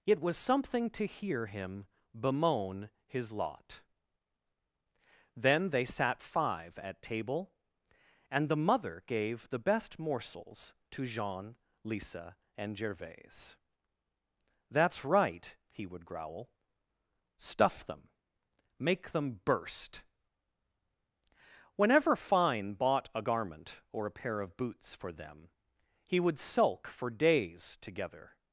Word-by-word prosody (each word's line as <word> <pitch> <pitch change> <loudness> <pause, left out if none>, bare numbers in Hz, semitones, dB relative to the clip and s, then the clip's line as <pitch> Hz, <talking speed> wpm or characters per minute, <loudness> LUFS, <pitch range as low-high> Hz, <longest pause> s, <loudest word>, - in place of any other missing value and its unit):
It 210 +1 +6
was 175 -1 0
something 255 -3 +2
to 215 - -2
hear 180 - -3
him 100 -1 -9 0.3
bemoan 130 - +1 0.2
his 125 -4 -5
lot 105 - -7 1.5
then 150 +9 +5
they 125 -8 +2
sat - - +1
five 85 +1 -2
at 95 -1 -10
table, 135 +11 -4 0.8
and 145 +3 +1
the 155 - +3
mother 215 - +2
gave 115 -1 -2
the 130 - -4
best 210 - +1
morsels 150 -7 -6 0.2
to 135 - -5
Jean, 105 -2 -5 0.3
Lisa, 95 -4 -7 0.2
and 105 0 -6
Gervaise. 105 -4 -8 1.1
"That's - - +3
right," 85 +1 +3 0.2
he 105 - -9
would 90 -2 -13
growl; 80 0 -10 0.9
"stuff - - +2
them, - - -12 0.7
make 180 +3 0
them 140 - -2
burst!" - - -1 1.7
Whenever 285 +9 +7
Fine 140 - +3
bought 130 +6 +2
a 110 - -1
garment 105 -9 -3
or 105 -1 -3
a - - -10
pair 110 -5 -3
of 95 -4 -7
boots 125 -3 -6
for - - -9
them, 75 +3 -16 0.5
he 180 - +3
would 175 -5 +2
sulk - - +2
for 125 -1 -6
days 110 - +3
together. - - -10
115 Hz, 115 wpm, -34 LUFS, 100-160 Hz, 1.7 s, Whenever